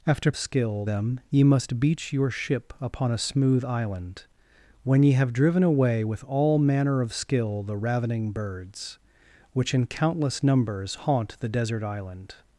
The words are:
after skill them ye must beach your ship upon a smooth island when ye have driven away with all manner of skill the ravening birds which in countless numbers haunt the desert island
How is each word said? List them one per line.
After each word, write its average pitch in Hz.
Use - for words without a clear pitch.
after 151
skill 107
them 107
ye 139
must 135
beach 151
your 135
ship -
upon 123
a 117
smooth 131
island 101
when 135
ye 143
have 131
driven 165
away 127
with 107
all 151
manner 139
of 117
skill 107
the 104
ravening 117
birds 98
which 127
in 127
countless 156
numbers 110
haunt 123
the 117
desert 113
island 98